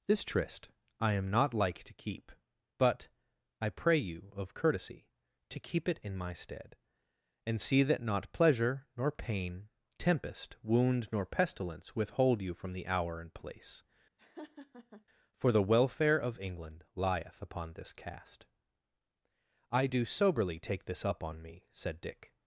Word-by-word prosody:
This 210 Hz, +1 st, +4 dB
tryst -, -, -3 dB, 0.3 s
I 110 Hz, -1 st, +3 dB
am 95 Hz, -1 st, -1 dB
not 120 Hz, +6 st, +4 dB
like 100 Hz, -5 st, 0 dB
to -, -, -18 dB
keep, -, -, -9 dB, 0.5 s
but -, -, +3 dB, 0.5 s
I 110 Hz, -, 0 dB
pray 165 Hz, +9 st, +4 dB
you, 95 Hz, -, -5 dB
of 100 Hz, -1 st, -7 dB
courtesy, -, -, -1 dB, 0.4 s
to -, -, -7 dB
keep 170 Hz, 0 st, -3 dB
it 175 Hz, -3 st, +1 dB
in 100 Hz, -2 st, -7 dB
my 90 Hz, -1 st, -5 dB
stead; 85 Hz, -, -12 dB, 0.7 s
and 115 Hz, -1 st, -1 dB
see 135 Hz, +5 st, +6 dB
that 140 Hz, -1 st, +2 dB
not 100 Hz, -3 st, -2 dB
pleasure, 135 Hz, -4 st, +4 dB
nor 140 Hz, +5 st, +1 dB
pain, 95 Hz, -6 st, -5 dB, 0.3 s
tempest, 175 Hz, -4 st, -1 dB
wound, 120 Hz, +1 st, +3 dB
nor 100 Hz, -4 st, 0 dB
pestilence 95 Hz, -, -2 dB
withhold 110 Hz, +1 st, +3 dB
you 90 Hz, -2 st, -4 dB
from 90 Hz, +2 st, -9 dB
the 90 Hz, 0 st, -8 dB
hour 85 Hz, -3 st, -1 dB
and 85 Hz, 0 st, -14 dB
place, -, -, -12 dB, 1.5 s
for 125 Hz, -2 st, +3 dB
the 105 Hz, -2 st, +6 dB
welfare 130 Hz, +9 st, +5 dB
of 125 Hz, -5 st, -3 dB
England 85 Hz, -4 st, -9 dB
lieth 95 Hz, -3 st, -2 dB
upon 80 Hz, -1 st, -8 dB
this -, -, -12 dB
cast." -, -, -14 dB, 1.2 s
"I 130 Hz, +3 st, +4 dB
do 125 Hz, -2 st, +1 dB
soberly 110 Hz, -, +2 dB
take -, -, -5 dB
this -, -, -4 dB
up -, -, -1 dB
on 80 Hz, 0 st, -8 dB
me," 80 Hz, +2 st, -17 dB
said 80 Hz, 0 st, -7 dB
Dick. -, -, -11 dB
105 Hz, 150 wpm, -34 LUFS, 90-130 Hz, 1.5 s, see